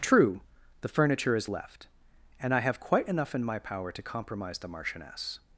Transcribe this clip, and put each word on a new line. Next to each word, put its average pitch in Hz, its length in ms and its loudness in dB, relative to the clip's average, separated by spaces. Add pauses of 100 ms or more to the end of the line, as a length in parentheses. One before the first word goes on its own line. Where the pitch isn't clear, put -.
True, 117 400 6 (400)
the 120 80 -4
furniture 139 460 4
is 107 140 -2
left, - 400 -8 (520)
and 127 160 0
I 123 60 4
have 123 180 0
quite - 280 0
enough 165 280 -2
in 123 80 -2
my 110 160 -4
power 92 320 -6
to - 100 -12
compromise 101 560 -8
the - 120 -10
marchioness. - 680 -10 (180)